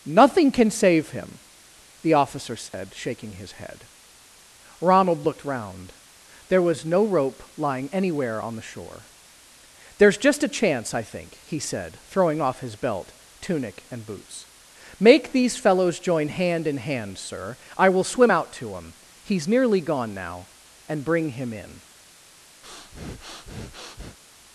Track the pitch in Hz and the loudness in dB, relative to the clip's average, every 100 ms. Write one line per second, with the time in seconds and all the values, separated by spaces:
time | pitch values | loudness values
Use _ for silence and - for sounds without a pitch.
0 | - 170 262 392 285 - 220 - 190 165 | 2 6 8 8 4 6 2 6 4 4
1 | 147 120 - - - - - - - - | 0 -10 -12 -18 -20 -20 -20 -20 -20 -6
2 | 160 151 139 - - 113 - 95 98 - | 2 4 2 -4 -10 -12 -10 -12 -12 -10
3 | 139 117 110 95 98 - - - - - | -10 -8 -12 -14 -16 -14 -16 -16 -20 -20
4 | - - - - - - - - 170 185 | -20 -20 -20 -20 -20 -20 -20 -2 4 6
5 | 185 160 147 - 143 131 104 92 95 - | 4 2 0 -2 -6 -6 -8 -12 -18 -20
6 | - - - - - 185 175 160 160 175 | -20 -20 -20 -20 2 4 4 0 0 2
7 | 220 175 135 - - - 147 131 139 190 | 2 2 0 -4 -18 -4 -2 -2 -4 -2
8 | 190 147 123 110 110 110 - - 85 85 | -2 -2 -2 -4 -6 -8 -12 -14 -14 -16
9 | - - - - - - - - - - | -20 -20 -20 -20 -20 -20 -20 -20 -20 6
10 | 208 196 277 285 269 - 202 127 107 127 | 6 8 2 2 -2 0 0 0 -4 -6
11 | 110 95 82 - - 151 - 117 85 - | -6 -12 -14 -20 -10 -8 -6 -8 -8 -14
12 | - 190 175 151 135 127 127 110 135 98 | -6 2 2 2 -2 -4 -12 -6 -4 -4
13 | - - - - - 160 117 - - 120 | -8 -18 -20 -14 -4 -4 -4 -10 -14 -14
14 | 107 98 - - - - - - - - | -12 -14 -14 -20 -20 -20 -20 -20 -20 4
15 | 208 285 - 262 247 - 214 185 180 165 | 6 6 4 0 0 2 2 4 2 0
16 | - 160 151 147 180 170 156 139 113 131 | -2 -2 -2 -2 -2 -2 -4 -4 -6 -6
17 | 104 92 - 92 95 123 - - 190 185 | -8 -12 -12 -10 -10 -12 -14 2 4 4
18 | 180 - 240 175 - - 113 92 82 - | 0 4 4 4 0 -10 -10 -10 -12 -20
19 | - - - 190 147 240 254 196 151 143 | -20 -20 -4 -4 2 2 4 2 0 -2
20 | 113 98 87 90 90 - - - - 156 | -4 -6 -10 -10 -14 -20 -20 -20 -10 -6
21 | 135 165 160 120 123 107 87 87 - - | -2 -2 -2 -6 -8 -10 -14 -20 -20 -20
22 | - - - - - - - - - - | -20 -20 -20 -20 -20 -20 -20 -20 -20 -14
23 | - - - - - - - - - - | -14 -14 -16 -18 -14 -14 -14 -14 -18 -16
24 | - - - - - | -18 -18 -20 -20 -20